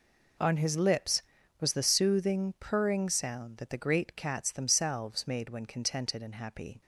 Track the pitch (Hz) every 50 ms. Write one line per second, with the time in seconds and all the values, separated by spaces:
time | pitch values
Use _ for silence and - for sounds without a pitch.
0 | _ _ _ _ _ _ _ _ 165 165 165 151 156 160 151 160 180 196 175 -
1 | _ - - - - _ _ _ _ _ _ _ 160 143 - 143 135 - - -
2 | 190 196 196 196 180 196 196 190 190 190 185 _ - - 220 208 214 208 202 196
3 | 190 185 - - - 123 120 123 117 117 113 - 127 - - 120 - 143 156 170
4 | 170 - _ - - 151 135 - - - - - 135 127 - - 165 156 139 117
5 | 113 107 107 - - - 127 120 117 117 120 117 113 - - 123 117 - - 135
6 | 127 - - 117 113 110 107 107 120 110 _ - 85 - - - _